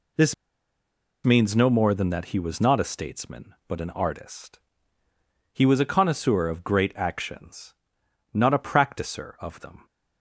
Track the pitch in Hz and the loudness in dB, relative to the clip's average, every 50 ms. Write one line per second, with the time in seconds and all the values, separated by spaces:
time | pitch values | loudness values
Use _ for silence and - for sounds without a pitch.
0 | _ _ _ - 160 147 - _ _ _ _ _ _ _ _ _ _ _ _ _ | _ _ _ 2 2 2 2 _ _ _ _ _ _ _ _ _ _ _ _ _
1 | _ _ _ _ - 123 120 120 113 101 104 113 123 131 123 113 110 104 101 98 | _ _ _ _ 2 4 4 4 4 4 4 4 4 4 4 4 4 2 2 2
2 | 95 90 87 85 - - - 98 85 82 80 - 104 123 139 113 85 - - - | 0 -2 -2 -4 -6 -4 -6 -4 -4 -4 -4 0 2 2 2 2 0 -4 -6 -8
3 | 82 71 - - - - 64 57 - - _ _ _ _ 90 82 82 87 - - | -10 -10 -10 -12 -14 -12 -14 -16 -16 -20 _ _ _ _ -8 -6 -6 -8 -4 -2
4 | 92 82 73 - - - - - - - - _ _ _ _ _ _ _ _ _ | -4 -4 -4 -6 -14 -18 -18 -18 -18 -20 -20 _ _ _ _ _ _ _ _ _
5 | _ _ _ _ _ _ _ _ _ _ _ - 135 131 135 127 143 - - 190 | _ _ _ _ _ _ _ _ _ _ _ 2 4 4 4 4 2 0 2 2
6 | 190 175 147 - - 135 110 92 82 82 82 85 87 - 101 98 95 98 - - | 2 2 0 -2 0 0 0 0 0 -2 -6 -8 -4 0 2 2 2 0 -2 -4
7 | 95 87 - - - - - - - - - - - - _ _ _ _ _ _ | -4 -4 -4 -6 -12 -12 -12 -16 -18 -20 -20 -20 -20 -20 _ _ _ _ _ _
8 | _ _ _ _ _ _ - 104 120 135 143 135 - - - 143 139 - - - | _ _ _ _ _ _ -2 0 2 2 2 0 -4 2 2 2 2 2 -2 -10
9 | - - - - - 64 - _ - 85 - - - - 90 - - _ _ _ | -8 -8 -8 -10 -12 -14 -14 _ -12 -12 -12 -12 -18 -18 -18 -20 -20 _ _ _
10 | _ _ _ _ | _ _ _ _